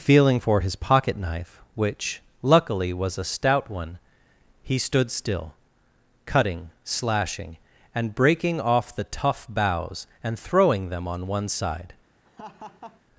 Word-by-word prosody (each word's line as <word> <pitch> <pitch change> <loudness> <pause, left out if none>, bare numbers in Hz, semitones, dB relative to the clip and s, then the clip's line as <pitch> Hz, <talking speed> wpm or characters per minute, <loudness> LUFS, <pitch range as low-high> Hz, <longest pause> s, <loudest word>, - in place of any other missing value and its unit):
Feeling 140 -3 +7
for 110 -4 +2
his 95 +1 -3
pocket 135 0 +3
knife, 90 +1 -8
which 105 -2 -3 0.2
luckily 120 - +4
was 95 +1 -4
a 95 - -5
stout 135 -1 +1
one, 90 -3 -9 0.6
he 130 -1 -1
stood 130 -3 +1
still, 85 - -4 0.7
cutting, 85 -4 0 0.2
slashing, 105 -9 -2 0.4
and 115 -3 -3
breaking 165 +6 +3
off 120 0 +1
the - - -4
tough - - -2
boughs, - - -2 0.2
and 115 0 -4
throwing 175 - +3
them 90 0 -7
on 90 +1 -6
one 100 +1 -3
side. 90 -1 -4
105 Hz, 125 wpm, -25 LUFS, 90-130 Hz, 0.7 s, Feeling